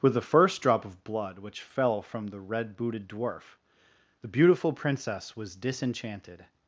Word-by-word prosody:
With 135 -2 +5
the 120 - +2
first 185 +8 +5
drop 125 -5 +4
of 95 -3 -16
blood 105 -4 -6
which 105 +1 -12
fell 120 -6 0
from 110 -3 -8
the 100 0 -12
red 110 +1 -5
booted 115 -4 -5
dwarf 115 +4 -7 0.7
the - - -11
beautiful 165 +3 +6
princess 135 -8 -4
was 105 -5 -11
disenchanted. 115 -7 -6
115 Hz, 160 wpm, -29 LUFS, 100-130 Hz, 0.7 s, beautiful